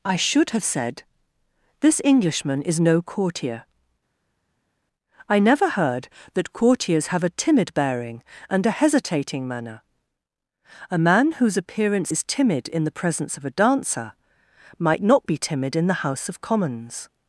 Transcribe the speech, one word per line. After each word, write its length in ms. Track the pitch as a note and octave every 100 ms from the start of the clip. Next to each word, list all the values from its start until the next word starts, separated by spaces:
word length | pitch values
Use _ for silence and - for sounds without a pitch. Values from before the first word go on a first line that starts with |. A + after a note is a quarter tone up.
I 120 | G3+
should 360 | F#3 - C#4 E4
have 140 | A3
said, 400 | - D3 A#2+ - _ _ _ _ _ _ _ _
"This 180 | D4+ - C#4+
Englishman 560 | C4+ F3 - D3 C3+
is 180 | F3+ E3
no 220 | E3 E3
courtier; 640 | E3+ - F#3 - C3 A2+ - _ _ _ _ _ _ _ _ _ _ _ _ _ _ _ -
I 120 | G#3
never 320 | G3+ C#4+ F#4
heard 380 | - D3+ B2 - - -
that 180 | - F3
courtiers 540 | - A#3 B3+ - D#3+ -
have 160 | F3+
a 80 | F3
timid 420 | - - C#4+ E3+
bearing 500 | - C#3 B2 A#2+ A#2 _ - -
and 160 | F#3+ A3
a 180 | -
hesitating 640 | D4+ D4 - D3+ C3+ C#3+ B2+
manner. 320 | B2 A#2 A2 _ _ _ _ _ _ _ _ _ - -
A 80 | F3
man 420 | E3 F#3+ D4 D#4+
whose 160 | A#3 G3
appearance 560 | - - G#3 G3+ D#3+
is 160 | D#3
timid 420 | - - C4 C#3+ -
in 180 | E3
the 140 | D3+ -
presence 380 | F3 D#3 D#3 -
of 80 |
a 60 | C#3
dancer 640 | - A3 C4+ C3 - A2 _ _ _ _ _ - -
might 240 | E3 D#3+
not 240 | G3+ C#4 -
be 100 | D#3
timid 400 | - C#3+ C3+ D#3+
in 100 | F3+
the 140 | F3
House 300 | D3 C3+ -
of 100 | -
Commons." 680 | - A3+ E3 A#2 A#2 - - _